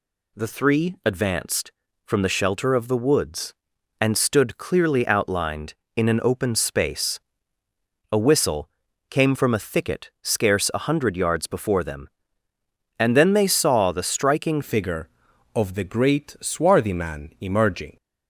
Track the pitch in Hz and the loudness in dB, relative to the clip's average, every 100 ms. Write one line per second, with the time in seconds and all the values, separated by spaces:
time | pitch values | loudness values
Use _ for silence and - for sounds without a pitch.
0 | _ _ _ - 113 - 139 143 175 185 | _ _ _ -8 -8 0 2 2 0 -2
1 | 113 87 101 87 - - - _ _ _ | -4 0 -2 -2 -4 -6 -6 _ _ _
2 | - 110 95 - 95 98 131 127 117 127 | -2 0 2 0 -2 0 0 0 0 -2
3 | 127 139 76 - - _ _ _ _ _ | 2 0 0 -8 -12 _ _ _ _ _
4 | 110 107 - 143 123 - - 180 165 135 | 0 0 2 2 2 -4 -2 0 2 0
5 | 117 104 - 92 80 76 78 - _ - | 2 0 0 -4 -4 -6 -12 -16 _ -2
6 | 113 113 120 127 127 113 - - 78 65 | 0 2 0 0 -2 -2 -2 -2 -2 -4
7 | - - _ _ _ _ _ _ _ _ | -6 -8 _ _ _ _ _ _ _ _
8 | _ 107 117 156 - 76 - _ _ _ | _ 0 4 4 2 -4 -8 _ _ _
9 | _ 139 135 131 131 110 - 170 - 78 | _ 0 2 2 0 0 -2 -6 -4 -10
10 | - _ - - 113 101 - 101 - 160 | -12 _ -6 0 2 2 0 -4 -4 -2
11 | 123 87 87 82 - 95 - 95 73 69 | -2 0 -2 -2 -4 -8 -2 0 -2 -10
12 | 69 _ _ _ _ _ _ _ _ - | -16 _ _ _ _ _ _ _ _ -2
13 | 117 123 175 208 196 - 160 120 95 87 | 4 6 6 4 2 2 4 4 2 0
14 | - - 139 151 165 156 - 113 95 82 | -4 -2 0 0 -2 -4 -2 -4 -2 -6
15 | 80 _ _ _ _ - 98 92 92 110 | -8 _ _ _ _ -4 -4 -4 -6 0
16 | 135 143 - - - - 165 190 107 90 | 0 0 -4 -12 -10 0 4 4 2 -2
17 | 82 76 76 _ 98 101 107 87 - _ | -4 -8 -14 _ -2 2 2 0 -14 _
18 | _ _ | _ _